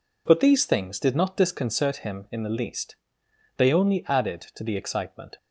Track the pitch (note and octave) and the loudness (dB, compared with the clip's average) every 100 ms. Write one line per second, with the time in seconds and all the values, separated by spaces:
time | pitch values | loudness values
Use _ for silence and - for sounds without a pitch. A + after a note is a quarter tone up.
0 | _ _ - E3 C#4 C#4 - A2+ F#2 - | _ _ 4 6 6 4 2 0 -2 -2
1 | C3+ C3 F3+ - F#3 - A#2+ - C#3 - | 0 0 -2 0 -2 0 -4 -2 -2 -2
2 | A2 G2 G2+ A2+ G#2+ A2+ G#2+ - - _ | -8 -8 -8 -8 -4 -4 -6 -8 -14 _
3 | _ _ _ _ _ - C3 D#3+ G3 G3 | _ _ _ _ _ 2 4 4 2 0
4 | - C3+ G#2+ E2+ - - A2+ G2 - G#2 | 0 0 0 -6 -12 -10 -4 -4 -4 -6
5 | F#2 - - - _ | -6 -12 -16 -18 _